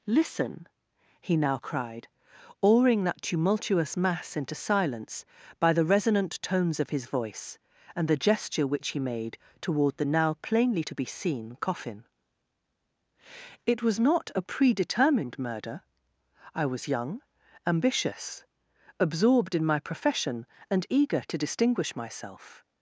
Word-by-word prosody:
"Listen," 305 +10 0 0.5
he 170 -3 0
now 140 -3 +2
cried, 115 -1 -6 0.6
awing 230 +1 +6
that 180 - -2
tumultuous 175 -2 +1
mass 180 -1 -1
into 150 0 -4
silence 150 - -2 0.3
by 165 0 +5
the 165 0 +3
resonant 200 0 +2
tones 180 -4 0
of 150 - -1
his 140 -4 -3
voice 120 -5 -5 0.4
and 170 -2 -1
the 155 -3 +1
gesture 210 -8 +2
which 140 +1 -2
he 145 - -4
made 115 -4 -4 0.2
toward 145 -4 0
the 150 - -1
now 155 +2 +2
plainly 225 -6 +2
to 155 - -5
be 135 - -3
seen 120 - -5
coffin. 125 - -5 1.6
"It 240 0 +1
was 225 -2 +2
not 295 +9 +3
a 190 - 0
predetermined 235 - +2
murder. 120 -4 -6 0.7
I 155 - 0
was 130 -2 -4
young, 140 - -3 0.4
ambitious, 175 +10 0 0.6
absorbed 185 +5 +4
in 165 -2 +2
my 155 -1 +2
profession 155 - -2 0.2
and 185 -2 +1
eager 285 +2 +2
to 165 - -5
distinguish 230 +11 0
myself. - - -11
165 Hz, 130 wpm, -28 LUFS, 140-210 Hz, 1.6 s, awing